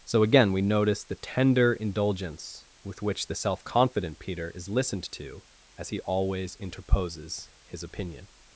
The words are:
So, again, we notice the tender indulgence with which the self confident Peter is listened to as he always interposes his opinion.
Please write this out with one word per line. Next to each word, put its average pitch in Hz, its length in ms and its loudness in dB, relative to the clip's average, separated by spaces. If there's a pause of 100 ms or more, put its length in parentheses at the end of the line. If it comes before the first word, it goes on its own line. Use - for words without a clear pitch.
So, 110 200 4
again, 110 280 6
we 95 100 4
notice 104 420 2
the - 120 -6
tender 127 580 4
indulgence 98 920 -2 (180)
with 95 180 -10
which 104 260 -2
the - 80 -4
self - 280 -2
confident 98 560 0
Peter 85 360 -6
is 87 120 -12
listened 101 440 -2
to 67 320 -14 (340)
as 87 120 -10
he 101 120 -4
always 95 560 -2
interposes 87 920 -2 (160)
his 87 180 -12
opinion. 87 440 -10 (280)